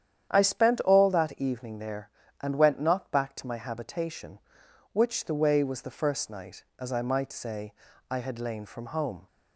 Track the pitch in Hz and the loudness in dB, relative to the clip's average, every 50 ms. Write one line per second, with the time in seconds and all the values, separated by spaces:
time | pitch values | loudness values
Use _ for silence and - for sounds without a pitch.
0 | _ _ _ _ _ _ - 196 196 - - _ 226 233 247 - - - 196 196 | _ _ _ _ _ _ 4 4 4 4 2 _ 4 4 4 2 4 6 8 8
1 | 196 196 180 170 160 156 - - 139 135 123 117 - 113 110 107 107 110 107 104 | 8 6 4 2 2 0 -2 -4 -2 -2 -2 -4 -6 -10 -8 -8 -8 -8 -8 -8
2 | 104 _ _ _ _ _ _ _ - 143 139 139 151 151 135 - 147 160 180 196 | -10 _ _ _ _ _ _ _ -6 -4 4 6 6 6 6 2 2 2 2 0
3 | - _ - 139 135 - _ - - 127 120 113 110 131 113 117 117 - - 175 | 0 _ -2 -2 -2 -2 _ -12 -8 -8 -8 -6 -6 -8 -8 -8 -8 -8 -6 -6
4 | 165 165 - - - 78 95 - _ _ _ - - _ _ _ _ _ _ 202 | -6 -6 -6 -12 -14 -14 -16 -18 _ _ _ -20 -20 _ _ _ _ _ _ 0
5 | 233 240 - - - - 156 147 156 147 147 147 143 131 135 - - 131 - - | 0 2 0 -8 -4 -4 -2 2 2 4 4 4 2 0 -4 -6 -8 -14 -8 -2
6 | 156 147 139 - - - 110 98 92 98 104 - _ _ _ _ 127 127 131 120 | -2 -2 -2 -2 -8 -8 -10 -12 -12 -12 -16 -18 _ _ _ _ -8 -4 -4 -2
7 | 120 123 131 135 139 135 - - - 117 110 104 107 104 _ _ - - _ _ | 0 0 0 0 -2 -4 -8 -10 -8 -6 -6 -6 -8 -10 _ _ -20 -20 _ _
8 | _ _ 127 127 120 131 123 117 120 120 113 107 104 - - 127 117 135 151 160 | _ _ -6 -6 -4 -6 -6 -6 -6 -6 -6 -6 -8 -10 -12 -12 -12 -6 -4 -4
9 | 151 127 98 87 92 _ _ _ _ _ _ | -4 -4 -6 -10 -14 _ _ _ _ _ _